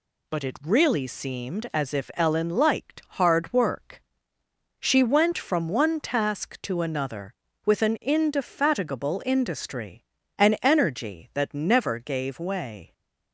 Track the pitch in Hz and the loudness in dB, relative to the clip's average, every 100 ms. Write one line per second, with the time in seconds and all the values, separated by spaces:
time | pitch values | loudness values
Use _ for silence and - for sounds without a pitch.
0 | _ _ _ 151 135 - 147 240 330 175 | _ _ _ -4 -4 -6 2 4 4 2
1 | 131 - 135 127 123 185 - 156 143 143 | -2 -6 -6 -6 -6 -6 -4 -2 0 -2
2 | - - 160 160 170 175 302 185 - - | -4 0 2 2 0 2 2 0 -6 -20
3 | _ - 175 165 170 247 220 101 _ - | _ 2 4 4 2 0 0 -2 _ -20
4 | _ _ _ _ _ _ _ _ - 262 | _ _ _ _ _ _ _ _ 0 2
5 | 240 285 339 339 - 175 165 208 320 320 | 4 4 2 -2 -2 -2 0 0 0 -2
6 | - 233 214 202 - - - 180 165 156 | -2 -2 0 -4 -10 -12 -6 -2 -2 -2
7 | 135 107 98 _ _ _ - 208 214 226 | -4 -6 -12 _ _ _ 0 2 2 0
8 | - 311 311 285 - - 285 294 165 131 | 0 2 2 0 -6 -2 0 0 -2 -4
9 | 143 185 247 262 226 151 - 131 104 87 | -2 -2 0 0 0 -4 -6 -8 -8 -12
10 | _ _ _ - 208 214 269 320 185 123 | _ _ _ 4 4 4 2 4 2 -2
11 | 110 87 - 143 143 143 160 220 135 117 | -8 -10 -8 -4 -2 -2 2 2 2 -6
12 | 120 135 131 131 175 196 127 104 80 _ | -4 -4 -4 -6 -6 -4 -6 -10 -16 _
13 | _ _ _ | _ _ _